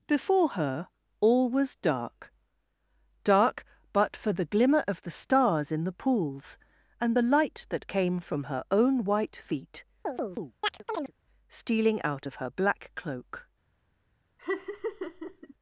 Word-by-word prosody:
Before 330 Hz, +4 st, +4 dB
her 155 Hz, -, -3 dB, 0.3 s
all 245 Hz, +4 st, +5 dB
was 270 Hz, +2 st, 0 dB
dark -, -, -3 dB, 0.9 s
dark 205 Hz, +4 st, +5 dB, 0.3 s
but 205 Hz, +1 st, +3 dB
for 210 Hz, -, -1 dB
the 180 Hz, -, -1 dB
glimmer 250 Hz, -, +4 dB
of 200 Hz, -4 st, -3 dB
the 170 Hz, -, -7 dB
stars 205 Hz, -, +3 dB
in 155 Hz, 0 st, -2 dB
the 185 Hz, -, -2 dB
pools, 175 Hz, -, -2 dB, 0.4 s
and 235 Hz, 0 st, +2 dB
the 245 Hz, -, +5 dB
light 305 Hz, -, +3 dB
that -, -, -5 dB
came 180 Hz, -2 st, 0 dB
from 150 Hz, -4 st, -4 dB
her 135 Hz, -2 st, -5 dB
own 240 Hz, +5 st, +4 dB
white 210 Hz, +2 st, 0 dB
feet, -, -, -5 dB, 1.7 s
stealing 220 Hz, -2 st, +1 dB
out 145 Hz, -3 st, -3 dB
of 140 Hz, -1 st, -8 dB
her 130 Hz, -, -6 dB
black 195 Hz, +9 st, -1 dB
cloak. 150 Hz, -, -10 dB
205 Hz, 125 wpm, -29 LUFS, 165-255 Hz, 1.7 s, all